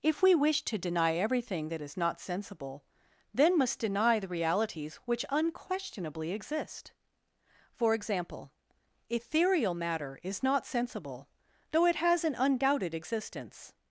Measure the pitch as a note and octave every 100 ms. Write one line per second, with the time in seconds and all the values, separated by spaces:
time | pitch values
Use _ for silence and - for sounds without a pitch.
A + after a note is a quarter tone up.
0 | D4+ D4+ F#4 F4 D4+ D4 - G#3 F3 F3
1 | E3 E3 G#3+ B3 - E3+ D#3 D#3+ D3 -
2 | E3+ - - F#3 G3 F3+ C#3 C#3 _ _
3 | _ _ _ G3+ D#4 F4+ B3+ - G#3 G3
4 | A#3 A3 F#3 F3 E3 F#3 A3 D#3+ D3+ -
5 | - A#3+ - D4 E4 D#4+ - F#4+ - -
6 | E3 D3+ D#3+ G#3 - D4+ E3+ - - _
7 | _ _ _ _ _ _ _ _ A3+ A3
8 | G3+ F#3 - C3 C#3 _ _ _ _ _
9 | _ A#3 - D#4 F4+ F#4 G#3 E3+ E3+ E3
10 | C#3 C3+ F#3 G3 C4 C#4 - B3 A#3+ G#3+
11 | C#3+ C3 - _ _ _ _ D#4+ F4 E4+
12 | E4+ E4+ E4 - C#4 B3+ C4+ C#4+ E3 D#3+
13 | D#3+ A3 - D3+ A#2+ - - _ _